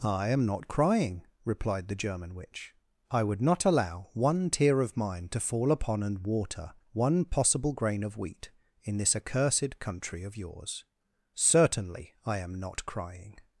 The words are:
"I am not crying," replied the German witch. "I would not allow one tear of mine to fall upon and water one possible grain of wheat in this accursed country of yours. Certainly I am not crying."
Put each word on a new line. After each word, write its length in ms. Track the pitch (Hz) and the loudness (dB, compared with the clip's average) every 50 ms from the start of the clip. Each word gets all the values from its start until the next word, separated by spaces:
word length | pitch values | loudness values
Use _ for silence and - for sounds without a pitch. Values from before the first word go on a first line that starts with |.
| - | 0
"I 260 | 107 98 92 98 110 | 0 0 0 0 0
am 160 | 127 139 123 | 2 2 2
not 220 | 104 98 - - | 2 0 -2 -6
crying," 600 | - - - 147 180 220 226 165 98 92 87 - - _ _ _ | -4 0 2 4 4 4 2 2 0 -4 -8 -12 -16 _ _ _
replied 420 | 117 107 - - 110 98 98 87 | -4 -4 -2 -2 -2 -2 -2 -4
the 80 | 98 104 | -6 -6
German 380 | 98 - 104 92 90 87 85 92 | -4 -4 -4 -4 -6 -8 -10 -12
witch. 420 | 92 85 _ - - - - _ _ _ _ _ _ _ _ | -12 -14 _ -14 -16 -16 -16 _ _ _ _ _ _ _ _
"I 120 | - 120 110 | 0 2 2
would 180 | 104 101 98 | 2 2 2
not 240 | 120 156 175 175 - | 4 4 4 4 4
allow 420 | 196 175 139 101 85 82 90 95 - _ | 4 4 4 2 0 -6 -12 -14 -10 _
one 360 | 110 120 143 165 185 185 170 | 0 2 2 2 2 0 0
tear 320 | - - 143 143 139 135 | 2 4 4 6 6 4
of 160 | 131 113 - | 2 0 0
mine 320 | 120 107 98 92 87 90 87 | -2 -2 -2 -4 -6 -8 -4
to 100 | - 113 | -4 -2
fall 320 | - - 123 117 120 139 | -2 0 0 2 4 2
upon 300 | 156 151 - - 110 104 | 2 2 2 0 0 0
and 240 | 104 101 101 92 92 | 0 -2 -2 -2 -2
water 480 | 104 110 110 101 - - - 80 - - - _ _ - | 0 0 0 0 -2 -6 -10 -10 -12 -14 -20 _ _ 0
one 300 | 110 120 135 165 180 170 | 2 2 4 4 2 2
possible 480 | - - 143 127 - - 135 127 151 139 | 0 0 2 2 2 2 2 0 -2 -2
grain 300 | - 113 107 104 101 104 | 0 -2 -2 0 -2 -4
of 140 | 107 104 | -6 -6
wheat 320 | 110 98 82 - _ - - _ _ _ _ _ _ | -6 -8 -8 -8 _ -18 -20 _ _ _ _ _ _
in 160 | _ 107 104 | _ -4 -4
this 180 | 101 104 - - | 0 0 0 0
accursed 600 | - - - - 127 139 143 - - 143 135 - _ | 0 -2 -2 0 0 2 2 2 0 -2 -4 -6 _
country 440 | - 107 92 87 - - - 85 92 | -8 -8 -8 -8 -10 -10 -10 -10 -10
of 120 | 101 101 | -10 -10
yours. 500 | 110 92 82 - - 78 - - - - _ _ _ _ _ _ _ _ _ _ | -10 -12 -12 -12 -12 -12 -12 -12 -14 -16 _ _ _ _ _ _ _ _ _ _
Certainly 800 | - - - - 165 165 - - 117 98 90 85 82 85 - _ _ _ | 2 4 6 8 8 8 6 4 -2 -4 -6 -8 -12 -14 -16 _ _ _
I 140 | 113 107 98 | -4 -2 -2
am 200 | 90 87 92 92 | -4 -6 -6 -6
not 260 | 95 92 90 - - | -8 -8 -8 -10 -12
crying." 540 | - - 107 87 87 90 90 - 104 101 - - _ _ _ | -8 -8 -8 -8 -8 -12 -16 -18 -18 -20 -20 -20 _ _ _